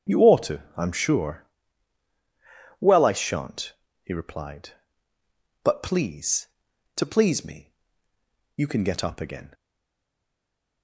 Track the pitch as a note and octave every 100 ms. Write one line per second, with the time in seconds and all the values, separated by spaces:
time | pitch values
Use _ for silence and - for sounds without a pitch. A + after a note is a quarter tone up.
0 | - G3+ A3+ F3 - C#2+ - - F2 -
1 | - C#3 D2+ D2 _ _ _ _ _ _
2 | _ _ _ _ _ - - _ F#3+ F3+
3 | B2+ G2 - F2 C2 - - _ _ _
4 | - E2+ - E2 C#2+ C#2+ - _ _ _
5 | _ _ _ _ _ _ - - - F3+
6 | A2 D2 - - - _ _ _ _ -
7 | D3 A3 G#3+ C3+ - - - _ _ _
8 | _ _ _ _ _ - C#3+ A2+ F#2+ F2
9 | F2 - D#2 C2+ C2 _ _ _ _ _
10 | _ _ _ _ _ _ _ _